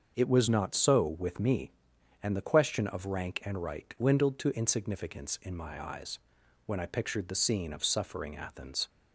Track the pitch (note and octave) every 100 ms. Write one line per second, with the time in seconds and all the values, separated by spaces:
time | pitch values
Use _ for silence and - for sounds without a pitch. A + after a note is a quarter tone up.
0 | _ - B2+ B2+ A2+ A2 G2 - - C3+
1 | D#2 E2 F2+ - A2 A#2 - _ _ _
2 | _ _ G#2 G2 - D#3 D3 - G2+ F#2+
3 | G2 F#2+ F#2 - G#2 G2 E2 D2+ - -
4 | B2+ C#3 C#3 C3+ C#3+ - A2+ A2+ G#2 G2
5 | - - C#2+ - F#2+ F2 D#2 D2 D2 -
6 | - - _ _ _ _ - G2 F2 -
7 | - A2 F2+ F#2 - G#2 F2 - - G#2+
8 | G2 F2+ D2+ D2 D2 - C2 C2 - _
9 | _